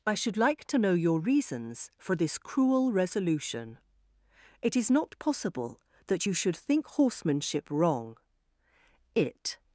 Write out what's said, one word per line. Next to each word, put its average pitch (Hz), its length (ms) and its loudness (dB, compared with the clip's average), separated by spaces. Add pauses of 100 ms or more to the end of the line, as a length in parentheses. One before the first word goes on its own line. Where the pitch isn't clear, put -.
"I 214 100 2
should 208 220 -4
like 254 280 2
to 285 140 0
know 196 140 4
your 165 260 2
reasons 151 800 -2
for - 180 -2
this 160 220 -2
cruel 262 560 0
resolution. 165 840 -2 (840)
It 240 120 0
is 247 160 -2
not 285 280 2
possible - 640 -4 (260)
that - 200 0
you 196 100 0
should 175 220 0
think 294 300 0
horsemanship - 880 -2
wrong." 143 480 -2 (960)
"It - 440 -2 (160)